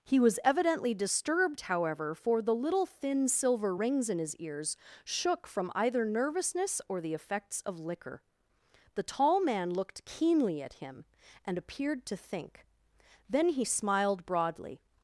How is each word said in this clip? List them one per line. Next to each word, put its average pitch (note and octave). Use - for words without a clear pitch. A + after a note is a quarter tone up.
He C4+
was A#3
evidently D4
disturbed, D4+
however, D#3+
for A#3
the A3
little E4
thin C#4
silver A3+
rings A#3
in F3+
his D#3+
ears D3+
shook -
from F#3
either A#3
nervousness D4+
or F#3
the D#3+
effects -
of F3+
liquor. D#3+
The G3
tall E4
man G3
looked -
keenly C#4
at C3
him, C3+
and F3+
appeared -
to G3+
think. -
Then D#4+
he C4+
smiled G3
broadly. E3